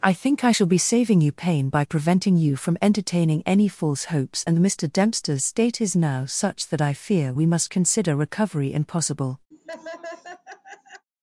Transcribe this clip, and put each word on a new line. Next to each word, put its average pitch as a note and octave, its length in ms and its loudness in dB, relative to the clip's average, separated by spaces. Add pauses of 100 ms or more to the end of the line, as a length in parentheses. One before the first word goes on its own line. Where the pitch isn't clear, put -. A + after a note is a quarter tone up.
I F#3+ 100 2
think C#4 300 0
I B3 80 4
shall G#3+ 160 2
be F3 120 2
saving A3+ 420 2
you D3 100 4
pain D3 380 -2
by D3 160 0
preventing F3 540 2
you D3 180 2
from E3+ 240 -2
entertaining F3 680 0
any G3+ 220 4
false D3+ 380 -4
hopes, C#3 400 -4
and E3 140 2
Mister F#3 260 0
Dempster's F3 580 -2
state A#3 380 -2
is G3 140 -2
now C#3 300 0
such - 420 -6
that D3+ 120 -2
I D3 140 0
fear C#3+ 400 -2
we D3 160 0
must E3+ 240 0
consider F3 460 0
recovery D3+ 560 -2
impossible. C#3+ 680 -4 (1800)